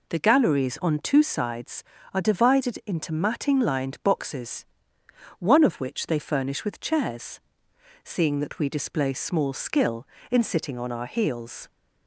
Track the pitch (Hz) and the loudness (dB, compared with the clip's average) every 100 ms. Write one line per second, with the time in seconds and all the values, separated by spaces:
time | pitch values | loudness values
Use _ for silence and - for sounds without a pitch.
0 | _ 165 208 269 226 139 131 - 175 151 | _ 0 4 4 4 2 0 -2 -2 -2
1 | - 294 294 - 120 117 120 - _ - | 4 4 4 -2 -4 -4 -10 -16 _ -20
2 | - 190 196 185 240 269 254 - - 165 | -6 -2 0 4 4 4 0 -6 -6 -6
3 | - 160 196 233 - 269 208 135 135 - | -4 -2 -2 -2 0 2 2 0 -4 -2
4 | 196 - - 131 120 - _ _ _ _ | 0 0 -2 -10 -10 -14 _ _ _ _
5 | _ _ - - 175 165 170 - 131 - | _ _ -20 -6 4 6 6 2 -6 -6
6 | - 156 - 143 131 143 208 - - 320 | -2 -2 0 -2 0 -4 -6 -8 -2 0
7 | 180 117 - - _ _ _ _ _ - | 0 -6 -12 -18 _ _ _ _ _ -20
8 | - - 160 143 147 - 143 147 - 156 | -10 0 0 2 -2 -2 -2 -2 -4 -2
9 | 139 135 - 165 139 135 - 302 170 117 | 0 -2 -2 0 -2 -4 -2 0 0 -2
10 | - - - 247 220 160 - 123 123 120 | -12 -20 0 0 2 -2 -4 -6 -4 -4
11 | 123 - 190 120 117 - - _ _ _ | -4 -2 -2 -2 -8 -16 -18 _ _ _